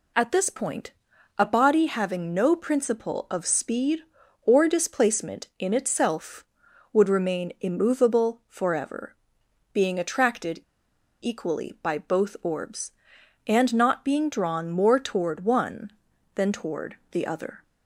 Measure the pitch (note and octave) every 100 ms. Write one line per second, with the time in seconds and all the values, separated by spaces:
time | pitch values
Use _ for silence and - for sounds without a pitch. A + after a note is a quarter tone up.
0 | _ - A#3 F#4 G4 - F3+ - - _
1 | _ _ _ - G#3 A3+ C#4 D#4+ D#4+ A#3+
2 | G3 F3+ E3+ F3 C4 E4+ - D4 - G#3+
3 | F3 - - F3 - - - A#3 C4+ D#4+
4 | - _ _ _ - C4 D#4+ E4+ - -
5 | A3 A3 - F#2+ - _ F#3 A#3 C4+ -
6 | A#3 D#3+ - - _ _ _ _ _ A3
7 | G3 F#3+ F#3 F3+ F3+ - F#3+ F3 A3 B3+
8 | A#3+ A#3 A3+ A#3 _ - F#3 D#3+ - -
9 | - _ _ _ _ _ _ G#3 F#3 F3+
10 | F3 - B3+ A#3+ E3+ E3 _ _ _ _
11 | _ _ A#3+ A3+ E3+ C#3+ - - E3+ D3+
12 | - F#3 G3+ - F3 D3+ - - - _
13 | _ - _ _ - A3 B3+ A#3 B3 -
14 | - C#4+ D4+ A#3+ F3 E3 E3 F3 G#3 C4
15 | C4+ G3 F3 D#3 F#3 B3 A#2 - G#3 _
16 | _ _ _ - G3 G3+ D#3+ D3 - -
17 | _ F3 - D#3+ - - _ _